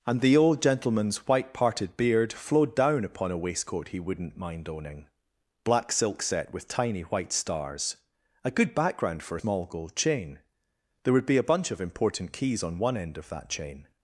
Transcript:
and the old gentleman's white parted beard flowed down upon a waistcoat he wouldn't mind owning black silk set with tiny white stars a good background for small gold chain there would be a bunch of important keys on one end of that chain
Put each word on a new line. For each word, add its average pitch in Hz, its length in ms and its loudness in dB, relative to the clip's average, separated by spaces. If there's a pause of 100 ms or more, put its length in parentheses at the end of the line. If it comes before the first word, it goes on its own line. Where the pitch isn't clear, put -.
and 120 140 0
the 135 140 8
old 156 280 6
gentleman's 113 640 2
white 131 260 2
parted 107 420 0
beard 113 380 2
flowed - 420 2
down 135 300 2
upon 92 240 -4
a 87 80 -2
waistcoat 85 520 -4
he 92 100 -6
wouldn't 87 360 -6
mind 82 320 -8
owning 76 420 -10 (540)
black 117 280 2
silk - 320 0
set - 280 -2
with 87 160 -10
tiny 117 340 -2
white 90 300 -4
stars 73 680 -4 (460)
a 127 60 0
good 214 240 0
background 107 480 -2
for - 160 -8
small 92 300 -2
gold 82 300 -10
chain 107 460 -2 (600)
there 127 120 4
would 131 120 4
be 135 120 4
a 123 120 2
bunch 170 220 0
of 92 100 -6
important 92 500 -2
keys 123 300 -2
on 85 160 -4
one 120 180 0
end 80 220 -8
of 78 120 -14
that 80 200 -10
chain 73 380 -10 (160)